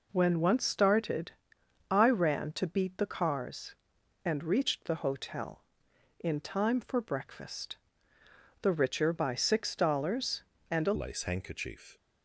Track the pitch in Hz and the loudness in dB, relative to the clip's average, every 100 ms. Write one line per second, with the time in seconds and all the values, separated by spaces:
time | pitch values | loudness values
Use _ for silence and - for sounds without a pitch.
0 | _ 180 180 170 170 254 - - 196 214 | _ 2 2 4 2 2 0 2 4 4
1 | 226 131 170 - _ _ _ _ _ 196 | 2 -4 -4 -14 _ _ _ _ _ 4
2 | 233 220 165 147 151 - 170 196 185 185 | 6 6 2 2 -4 -4 -2 0 -2 -2
3 | 196 - 170 143 127 - - - _ _ | -4 0 0 0 -4 -10 -14 -20 _ _
4 | _ _ 175 151 160 220 277 - - 160 | _ _ -4 -2 0 0 0 -4 -4 -2
5 | 139 139 - 147 - - _ _ _ _ | -2 -2 -6 -6 -6 -10 _ _ _ _
6 | _ _ 170 147 - 196 214 247 - 247 | _ _ -2 -2 -4 -2 0 0 0 -4
7 | - 135 - - - - - - _ _ | -2 -4 -4 -14 -12 -10 -12 -14 _ _
8 | _ _ - - - _ 202 160 131 - | _ _ -20 -20 -20 _ 0 4 2 4
9 | 160 165 143 123 - 220 - - 165 143 | 0 2 -2 0 0 0 -2 0 2 2
10 | 151 247 - - _ _ _ 165 160 214 | 0 -2 -4 -8 _ _ _ 0 0 0
11 | 65 - - 90 - - - - - - | -4 -4 -2 -4 -4 -8 -8 -10 -20 -20
12 | _ _ | _ _